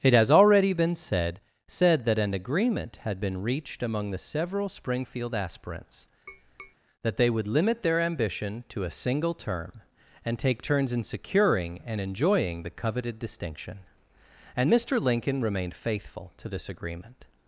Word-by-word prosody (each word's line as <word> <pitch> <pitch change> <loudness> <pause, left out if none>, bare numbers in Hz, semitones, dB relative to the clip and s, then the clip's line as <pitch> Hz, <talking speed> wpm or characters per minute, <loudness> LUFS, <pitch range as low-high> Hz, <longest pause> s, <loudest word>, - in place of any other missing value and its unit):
It 135 -2 +6
has 120 +2 +7
already 200 +2 +8
been 170 0 +1
said 90 - -1 0.3
said 170 -7 +4
that 110 -1 +2
an 105 -2 0
agreement 140 - -1
had 100 -4 -4
been 95 -2 -3
reached 130 +8 -4
among 105 -4 -3
the 95 - -4
several 175 - -2
Springfield 125 -6 -5
aspirants, 95 - -7 1.0
that 115 - -1
they 120 -1 +4
would 110 -2 -1
limit 195 - +1
their 165 0 +3
ambition 115 - -2
to 100 - -6
a 90 - -3
single 150 - -1
term, 90 +5 -7 0.4
and 115 0 -2
take 130 -3 +1
turns 140 -3 +1
in 120 -2 -1
securing 90 - +1
and 110 -3 -4
enjoying 95 - +1
the 85 - -8
coveted 115 +1 -4
distinction; 100 -4 -8 0.8
and 125 +4 +3
Mister 240 0 +4
Lincoln 130 +2 0
remained 95 -5 -2
faithful 105 -4 -6
to - - -9
this - - -5
agreement. 85 +9 -10
120 Hz, 155 wpm, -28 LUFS, 100-160 Hz, 1.0 s, already